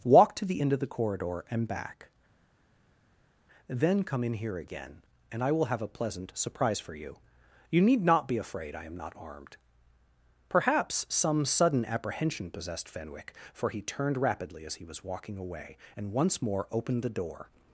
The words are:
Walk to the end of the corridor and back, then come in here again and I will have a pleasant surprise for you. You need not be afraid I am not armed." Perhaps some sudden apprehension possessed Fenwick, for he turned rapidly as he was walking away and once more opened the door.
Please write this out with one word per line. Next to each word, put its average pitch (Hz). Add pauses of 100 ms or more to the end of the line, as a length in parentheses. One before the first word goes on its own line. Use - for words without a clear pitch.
Walk 160
to -
the 180
end 139
of 135
the 135
corridor 90
and 113
back, - (1600)
then 170
come 127
in 117
here 104
again 71 (280)
and 113
I 135
will 160
have 113
a 107
pleasant 95
surprise 117
for -
you. 76 (500)
You 165
need 226
not 165
be 127
afraid 82
I 80
am 82
not 82
armed." 73 (920)
Perhaps -
some 151
sudden 147
apprehension 113
possessed 85
Fenwick, 78 (200)
for -
he 107
turned 139
rapidly 82
as -
he 95
was 80
walking 92
away 87 (180)
and 101
once 151
more 101
opened 117
the 120
door. 87 (240)